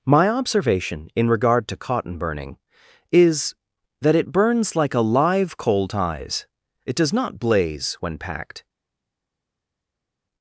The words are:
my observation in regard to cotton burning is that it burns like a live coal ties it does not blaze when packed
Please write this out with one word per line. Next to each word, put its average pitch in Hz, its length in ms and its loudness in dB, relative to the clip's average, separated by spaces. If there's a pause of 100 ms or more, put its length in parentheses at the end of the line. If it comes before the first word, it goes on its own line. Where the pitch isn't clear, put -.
my 151 240 6
observation 127 840 -2
in 117 140 2
regard 117 380 2
to 90 100 -8
cotton 113 400 -6
burning 73 400 -6 (540)
is 165 420 4 (480)
that 151 140 2
it 151 160 0
burns 220 440 0
like 151 200 0
a 123 40 2
live 160 580 0
coal 98 300 2
ties 85 600 -4 (380)
it 127 100 -4
does 156 180 0
not 247 240 -4
blaze 92 600 0
when 82 180 -6
packed - 460 -12 (1800)